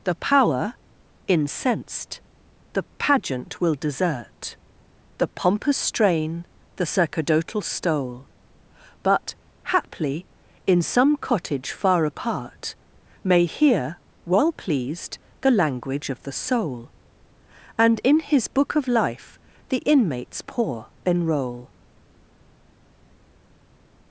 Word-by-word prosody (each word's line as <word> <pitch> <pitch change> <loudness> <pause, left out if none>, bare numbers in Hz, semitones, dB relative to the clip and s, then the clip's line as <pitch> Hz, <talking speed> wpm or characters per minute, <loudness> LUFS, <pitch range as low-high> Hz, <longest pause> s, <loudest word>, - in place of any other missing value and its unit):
The 180 -3 0
Power, 225 - +3 0.5
incensed, 175 - -1 0.5
the - - -2
pageant 140 - 0
will 170 -3 +3
desert, 145 -2 -3 0.6
The - - +1
pompous 210 +10 +1
strain, 170 -5 +1 0.3
the 180 - 0
sacerdotal 160 +3 +1
stole; 135 -9 -2 0.7
But, - - +2 0.4
haply, 155 +4 -1 0.4
in 180 -2 +5
some 270 - +4
cottage 165 - -2
far 180 -5 +3
apart, 190 +10 -5 0.5
May 175 -1 +6
hear, 175 - +2 0.2
well 205 - +3
pleased, 150 - -4 0.2
the 270 - +5
language 140 - 0
of 130 - -5
the 140 - -8
soul; 150 - -2 0.9
And 230 -1 +5
in 290 +5 +5
his 285 -6 +2
Book 280 +2 0
of 285 -4 +1
Life 240 -2 0 0.3
the 260 -2 -1
inmates 185 - +2
poor 130 - -4
enroll. 150 -9 -1
175 Hz, 95 wpm, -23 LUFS, 145-235 Hz, 0.9 s, May